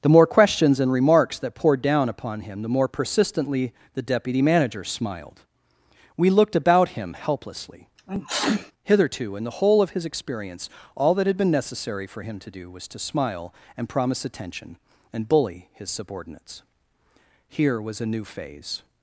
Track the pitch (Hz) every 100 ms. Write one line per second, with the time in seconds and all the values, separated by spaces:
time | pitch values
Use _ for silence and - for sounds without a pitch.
0 | 175 165 160 - 202 - 151 131 131 131
1 | 139 165 127 - 127 - 160 135 139 147
2 | 123 - 120 107 98 98 113 131 131 -
3 | 127 - 196 - 143 135 127 _ _ -
4 | 117 123 127 127 143 170 127 104 87 -
5 | 110 87 71 _ _ _ _ _ _ _
6 | _ - 180 190 208 170 160 180 175 -
7 | 92 82 - 143 - - - 85 _ _
8 | - 190 143 - - 214 - _ - 202
9 | 151 - 110 98 117 - 202 214 196 185
10 | 165 - - 113 101 90 - - - -
11 | 143 185 196 190 190 147 - 120 - 101
12 | 98 110 101 104 - 92 90 90 - -
13 | - 156 127 90 87 _ - - 117 139
14 | 127 127 127 - 90 - 73 82 _ _
15 | _ 113 110 156 110 87 _ _ 98 -
16 | - 95 82 76 - - _ _ _ _
17 | _ _ _ _ _ - 147 117 110 107
18 | 113 110 104 - 73 73 - - _ _